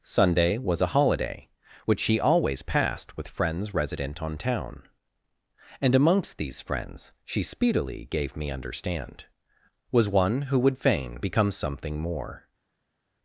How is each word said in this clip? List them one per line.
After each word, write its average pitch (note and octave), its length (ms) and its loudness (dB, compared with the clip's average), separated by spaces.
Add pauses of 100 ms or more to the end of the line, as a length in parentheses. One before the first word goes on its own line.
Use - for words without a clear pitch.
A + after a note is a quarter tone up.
Sunday F2 540 4
was F#2 240 0
a F2+ 60 2
holiday E2+ 600 0 (360)
which - 140 2
she A2 200 2
always A2+ 440 2
passed - 540 -2
with D#2 100 -8
friends F2+ 460 -2
resident D2 480 -2
on D#2 160 -4
town; D2+ 460 -4 (1000)
and B2+ 140 4
amongst D#3+ 420 4
these C#2 240 -4
friends - 520 -8 (120)
she - 180 -2
speedily C#2 640 0
gave C#2+ 320 -4
me D2+ 140 -4
understand C2+ 760 -6 (680)
was A#2 180 4
one G2 340 2
who C3+ 160 0
would C3 180 2
fain C2+ 420 0
become G#2 320 2
something D2+ 480 -2
more. D#2+ 480 -6 (760)